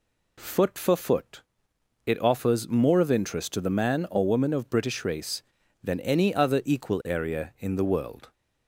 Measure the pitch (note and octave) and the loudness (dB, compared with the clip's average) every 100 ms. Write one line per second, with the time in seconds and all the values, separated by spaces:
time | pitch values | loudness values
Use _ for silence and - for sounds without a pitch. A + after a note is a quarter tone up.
0 | _ _ _ - - - G3 - - F3 | _ _ _ -20 -4 0 0 0 0 0
1 | - F#2+ - - _ _ _ _ _ _ | 2 0 -2 -20 _ _ _ _ _ _
2 | - A2+ A#2+ B2 B2 A#2 A#2 A#2 C3 F3+ | -4 0 2 2 0 0 0 2 4 4
3 | D#3 A#2+ F#2+ E2 - G2+ F#2 G2 A2+ C#3 | 4 2 0 -6 -4 -4 0 0 0 -2
4 | F3 G2 F#2+ A#2 C#3 D3+ A#2+ A#2 B2 - | -2 0 2 2 0 -2 0 -2 -2 -4
5 | G2 D#2 - - _ _ _ _ F#2+ F2+ | -4 -6 -6 -10 _ _ _ _ -6 -4
6 | - D3 G3 - C#3+ C3+ - C#3 - F#2+ | 0 2 2 2 2 2 0 -2 0 -2
7 | - E2+ D#2+ D#2+ D#2 _ G2 F#2+ G2 F2 | 0 -2 -2 -4 -6 _ -4 0 2 0
8 | B1 - - _ _ _ | -2 -14 -20 _ _ _